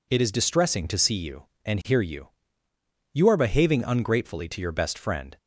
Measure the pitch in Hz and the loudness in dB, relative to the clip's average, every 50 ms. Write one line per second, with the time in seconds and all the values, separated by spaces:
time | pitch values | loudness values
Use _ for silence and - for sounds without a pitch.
0 | _ _ 127 123 123 110 98 120 - - - 170 175 170 - - 82 - - 95 | _ _ 0 0 0 0 0 -2 -2 0 2 0 0 2 0 -4 -4 -2 0 0
1 | - - 113 95 85 73 67 67 - _ _ _ _ 110 107 98 - - 131 123 | 0 0 0 -2 -4 -8 -10 -12 -18 _ _ _ _ -4 -4 -4 0 0 2 2
2 | 101 82 76 67 67 _ _ _ _ _ _ _ _ _ _ _ _ _ _ _ | 2 -2 -6 -10 -12 _ _ _ _ _ _ _ _ _ _ _ _ _ _ _
3 | _ _ _ 135 180 226 220 170 131 104 101 139 165 160 156 120 - - 123 123 | _ _ _ 4 4 4 6 4 2 2 4 4 4 4 2 0 0 0 0 0
4 | 110 117 113 120 - - - 80 85 82 - - 90 85 80 85 82 76 - - | 2 2 0 0 -2 -4 -8 -8 -8 -8 -8 -6 -6 -4 0 -2 -2 -2 -4 -6
5 | - - 90 73 65 69 - _ _ | -4 -4 -4 -4 -6 -10 -16 _ _